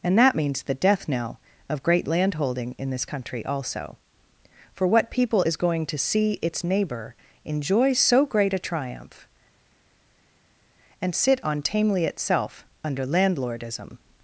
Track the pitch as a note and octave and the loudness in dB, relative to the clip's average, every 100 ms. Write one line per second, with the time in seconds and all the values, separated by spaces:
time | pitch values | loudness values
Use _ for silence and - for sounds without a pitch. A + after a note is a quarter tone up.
0 | F3 G3 C4 F#3 D3 C3+ - C3 F#3 G3+ | 4 4 4 4 -2 -2 -4 2 2 2
1 | - B2+ A#2 A#2+ _ _ - D3 - F3 | 0 -4 -4 -10 _ _ -8 -4 2 0
2 | - E3+ F#3+ E3 C#3 B2+ A#2+ B2+ C3+ B2+ | 2 0 0 0 -2 -2 -6 -6 -4 -4
3 | - C#3 - B2 - C#3 C3 G2 D2 - | -6 -8 -6 -8 -4 -4 -4 -8 -8 -12
4 | _ _ _ _ _ - - - F#3 A3+ | _ _ _ _ _ -20 -20 -2 2 2
5 | A3 - B3 G#3+ E3+ D#3+ F3 E3 D#3 D3 | 2 0 2 2 2 0 0 0 -2 -4
6 | - G#3+ G#3+ G#3 E3+ - F3 G3 F3+ A#2+ | -2 0 0 0 -4 -2 -2 0 0 -4
7 | A2+ - - _ - D3+ D3 G3+ C4 B3+ | -10 -14 -20 _ -6 -4 0 2 4 2
8 | - B3 C#4+ G#3+ G3 F#3+ - D#3+ B2+ B2 | 4 4 4 2 2 0 -4 -6 -6 -10
9 | B2+ - - _ _ _ _ _ _ _ | -14 -20 -20 _ _ _ _ _ _ _
10 | _ _ _ _ _ _ _ _ _ _ | _ _ _ _ _ _ _ _ _ _
11 | F3+ E3 - C4 D#3 D3 - G#3+ G#3+ F#3+ | -4 0 2 2 2 -2 -2 2 2 2
12 | D#3+ - - D#3+ A2 - - _ D#3 C3 | 0 -2 0 2 0 -8 -20 _ -4 -2
13 | C3 E3+ G3 D#3+ B2 A#2 A#2 - G#2 - | 0 2 2 2 -2 -4 -8 -10 -12 -16
14 | _ _ | _ _